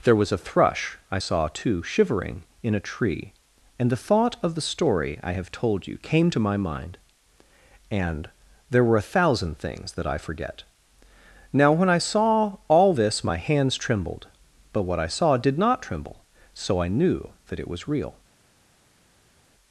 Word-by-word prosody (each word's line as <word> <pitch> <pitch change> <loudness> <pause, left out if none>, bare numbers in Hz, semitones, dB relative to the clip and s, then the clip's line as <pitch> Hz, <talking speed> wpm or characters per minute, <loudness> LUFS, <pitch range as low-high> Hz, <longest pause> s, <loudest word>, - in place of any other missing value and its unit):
There 120 -2 +7
was 105 -1 +1
a 100 - +1
thrush 90 - +1
I - - -2
saw, - - -1
too, 85 - -3
shivering - - -1 0.2
in 110 -3 0
a 105 - -4
tree; - - -4 0.5
and 120 0 +2
the 130 - -2
thought 230 +3 +3
of 175 -1 0
the 155 - -5
story 75 - 0
I 90 - -4
have 90 -1 -7
told 105 -7 -3
you - - -10
came 165 +2 +2
to 120 -10 0
my 100 0 0
mind, 85 -4 -6 0.9
and 85 -7 -4 0.4
there 125 0 +5
were 115 -1 +5
a 105 - -6
thousand 120 - +2
things - - -9
that - - -6
I - - -2
forget. - - -9 0.9
"Now 145 +2 +7
when 180 +4 +4
I 175 - +5
saw 215 +2 +2
all 180 +5 +7
this 105 -8 +1
my 85 - -1
hands 135 - +1
trembled, 95 -8 -4 0.5
but 105 - +1
what 90 -2 -3
I 80 - -2
saw 150 -7 +3
did 135 +4 +1
not 240 +6 +3
tremble, 75 -1 -11 0.3
so 90 - -2
I 85 - -2
knew - - 0
that - - -9
it - - -9
was 85 +8 -9
real. 145 -2 -4
120 Hz, 175 wpm, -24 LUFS, -, 0.9 s, There